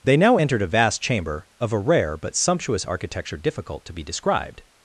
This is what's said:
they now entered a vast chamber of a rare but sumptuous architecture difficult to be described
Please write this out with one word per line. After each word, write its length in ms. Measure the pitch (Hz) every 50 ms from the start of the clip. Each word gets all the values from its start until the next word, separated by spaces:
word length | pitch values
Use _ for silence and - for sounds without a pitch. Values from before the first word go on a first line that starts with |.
| -
they 140 | 127 139
now 200 | 147 185 233 254
entered 280 | 190 156 135 131 107
a 40 | 101
vast 340 | 85 110 113 117 110 - -
chamber 480 | - - 127 104 85 80 76 76 - _ _ _
of 140 | 120 107
a 60 | 113 104
rare 400 | 98 127 170 139 92 76 78 76
but 180 | - - -
sumptuous 480 | - - - 180 170 - - 117 92 -
architecture 540 | - 87 90 - - - 92 - - - 76
difficult 480 | 78 151 - - 80 - 82 - _
to 80 | - 82
be 100 | 85 76
described 580 | 95 - - - 196 190 - - - - - - _ _ _